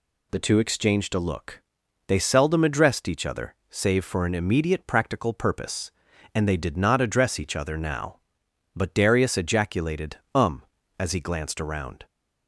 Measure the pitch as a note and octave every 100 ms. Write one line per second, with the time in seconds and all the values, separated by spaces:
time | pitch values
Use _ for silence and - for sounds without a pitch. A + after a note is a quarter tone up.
0 | _ _ _ F#2+ - G#2+ A2+ - G#2+ G#2
1 | G2 F#2 E2+ C#2+ - - _ _ _ _
2 | - F#2+ - C3 D3 E3 D#3 C#3+ D3+ -
3 | - E2 - B1 A#1 _ _ - G2+ F#2+
4 | - F#2+ F2 F2+ F2 B2+ D#3+ F#3 - A#2
5 | - - A#2 A2 G#2 - - - - _
6 | _ _ - A2 G#2 F#2 E2+ D2+ G2+ C3
7 | A#2+ A#2+ B2+ - D#2 - D2 D#2 D#2+ -
8 | - - _ _ _ _ _ - F#2+ -
9 | G#2 A#2+ B2+ - E2+ A2 G#2 F#2+ D#2+ D2+
10 | D2+ - _ C3+ G#2 C2+ _ _ _ -
11 | F#2+ F2+ D#2 E2+ D2+ - D#2 D2+ B1+ -
12 | - _ _ _